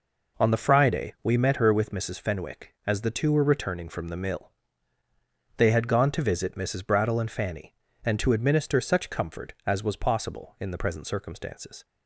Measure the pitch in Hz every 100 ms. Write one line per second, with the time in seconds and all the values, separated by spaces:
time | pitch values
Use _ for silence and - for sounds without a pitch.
0 | _ _ _ _ 113 110 - 143 139 76
1 | - _ 110 120 127 135 113 107 107 98
2 | - 90 - 101 78 - - _ - 101
3 | 113 - 151 151 143 143 - 87 82 -
4 | 85 85 95 82 - _ _ _ _ _
5 | _ _ _ _ _ - 113 117 117 117
6 | 139 156 123 90 92 - 95 95 - 104
7 | 110 117 113 - 98 80 - _ _ _
8 | 117 107 131 113 127 151 - 135 - 180
9 | - - 85 - - - - 98 107 -
10 | - 113 - - - _ 98 87 98 85
11 | - 101 - 87 90 - - - _ _